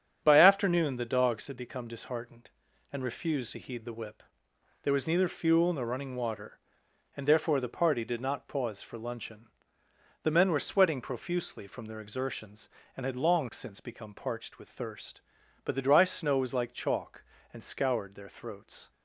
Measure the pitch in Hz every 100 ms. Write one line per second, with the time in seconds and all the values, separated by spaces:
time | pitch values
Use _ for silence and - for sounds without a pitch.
0 | _ _ - 147 180 - 190 170 156 123
1 | 117 127 127 113 - 123 123 131 120 113
2 | - 120 120 120 - _ _ _ _ 139
3 | 127 - 165 147 117 117 - 120 113 113
4 | 107 - - _ _ _ _ _ 143 139
5 | 143 170 185 - 165 165 170 160 117 127
6 | 139 123 117 104 104 - _ _ _ _
7 | _ - 135 151 - 143 123 - 170 123
8 | 113 117 131 139 - 139 120 101 - 117
9 | 117 120 - 110 117 _ _ _ _ _
10 | _ _ 156 160 190 151 - - 180 139
11 | - 123 - 175 - - 98 - 110 110
12 | 107 127 131 - 101 104 - - - -
13 | 127 123 156 175 127 - 117 98 - -
14 | 107 101 131 113 - - 104 - 117 107
15 | - - _ _ _ _ - 127 127 151
16 | 180 - 151 135 127 127 123 - 147 113
17 | 85 - _ - _ 117 - - 135 120
18 | 98 98 98 - 120 101 101 - - _